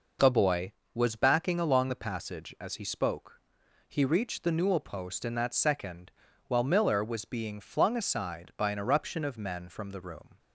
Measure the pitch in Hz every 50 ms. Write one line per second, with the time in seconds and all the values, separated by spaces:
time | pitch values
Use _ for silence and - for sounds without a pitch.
0 | _ _ _ - 139 135 127 120 101 92 90 87 90 101 _ _ _ _ _ 117
1 | 120 120 110 - - 131 147 160 - - 175 175 170 156 135 127 127 131 120 _
2 | - 110 95 87 - - 92 80 82 - - _ 95 95 - - 104 - - _
3 | 135 120 90 76 _ - - _ _ _ _ _ _ _ _ _ _ _ - -
4 | 139 127 156 190 240 - - - - 170 160 160 180 202 190 147 - - - 98
5 | 92 92 - - - 117 120 120 120 120 - - - 156 143 - - 92 87 87
6 | 90 - _ _ _ _ _ _ _ _ 127 120 123 135 165 208 214 147 107 101
7 | 107 113 117 110 - _ - 117 113 107 104 104 - - - 151 165 208 240 240
8 | - - - 113 98 90 82 80 90 - _ - 107 104 104 104 101 110 139 151
9 | - - - 165 151 143 117 110 104 95 90 90 87 87 - - 104 98 95 95
10 | 87 90 82 76 - - - _ _ _